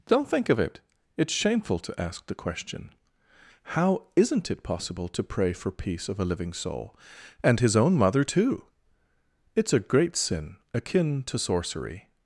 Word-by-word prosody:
"Don't 260 +5 +3
think 255 - 0
of - - +5
it. - - -2 0.4
It's - - +1
shameful 210 - +1
to 90 - -8
ask 85 -1 -7
the - - -6
question. - - -8 0.7
How 185 +4 +1
isn't 215 - +3
it - - -6
possible 90 -1 -5
to 90 - -3
pray 90 -3 -1
for 95 +2 -5
peace 90 -2 -6
of 100 +1 -5
a 95 - 0
living 85 -1 -4
soul? - - -7 0.5
And 120 -3 +6
his 120 -3 +4
own 170 +12 +6
mother 140 -4 +5
too! 185 - +1 0.9
It's 220 -6 +2
a 140 - +7
great 135 - +2
sin, 80 -5 -1 0.2
akin 145 +2 0
to 125 - -4
sorcery. 90 -7 -3
120 Hz, 165 wpm, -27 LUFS, -, 0.9 s, a